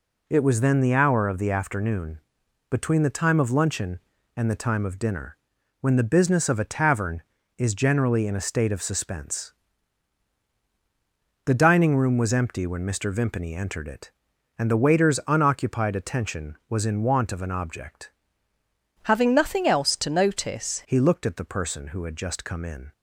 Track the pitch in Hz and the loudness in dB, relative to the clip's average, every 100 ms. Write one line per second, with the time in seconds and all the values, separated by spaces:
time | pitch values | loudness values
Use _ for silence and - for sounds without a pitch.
0 | _ _ _ 151 135 113 135 139 131 127 | _ _ _ 2 2 2 4 4 4 4
1 | 143 120 101 92 101 98 95 101 110 104 | 4 4 0 0 0 -2 -2 -4 -2 -2
2 | 80 78 _ _ _ _ _ 123 - 160 | -6 -12 _ _ _ _ _ -6 0 0
3 | 151 - 165 160 123 131 160 - 95 90 | 0 0 2 2 2 2 0 -2 -6 -8
4 | _ _ _ - 117 104 123 107 101 95 | _ _ _ -4 -2 -2 -2 -2 -2 -2
5 | 113 87 65 - _ _ _ _ 135 127 | -4 -4 -8 -18 _ _ _ _ 0 2
6 | 113 165 180 180 151 110 107 - 156 104 | 4 2 4 2 0 -2 -4 0 0 2
7 | 90 82 _ _ _ _ 117 101 135 143 | -2 -6 _ _ _ _ -2 0 0 2
8 | 131 117 104 101 - 127 113 98 - 98 | 2 2 0 -2 -2 0 0 -2 -4 -6
9 | - 87 73 - - _ _ _ _ _ | -6 -10 -8 -10 -10 _ _ _ _ _
10 | _ _ _ _ _ _ _ _ _ _ | _ _ _ _ _ _ _ _ _ _
11 | _ _ _ _ - 127 156 175 165 139 | _ _ _ _ -2 4 6 6 4 4
12 | 131 123 113 127 120 - 90 87 95 95 | 2 2 2 2 0 -2 -4 -4 -4 -4
13 | 104 98 113 101 85 82 98 85 76 67 | -4 -2 -2 -4 -6 -6 -6 -6 -10 -14
14 | - _ _ _ _ - 113 113 139 160 | -20 _ _ _ _ -4 0 2 4 4
15 | 160 123 - 156 143 135 127 - 107 98 | 4 2 0 2 2 0 -4 -2 -2 -2
16 | - 131 107 82 76 76 _ 113 110 104 | -4 -4 -4 -6 -10 -14 _ -2 -2 0
17 | 113 135 117 90 92 92 87 69 67 _ | 2 0 0 -4 -4 -4 -6 -10 -16 _
18 | - _ _ _ _ _ _ _ _ _ | -20 _ _ _ _ _ _ _ _ _
19 | - 220 247 262 320 392 359 156 139 - | -2 2 4 4 2 0 2 2 0 -4
20 | 156 160 202 196 - 107 - - - 127 | -2 2 2 0 -8 -8 -8 -10 -2 2
21 | 139 175 113 - 90 101 85 78 73 90 | 2 2 -4 -6 -6 -4 -4 -6 -8 -8
22 | 82 78 92 - - 85 85 71 69 _ | -8 -6 -8 -8 -8 -8 -8 -10 -14 _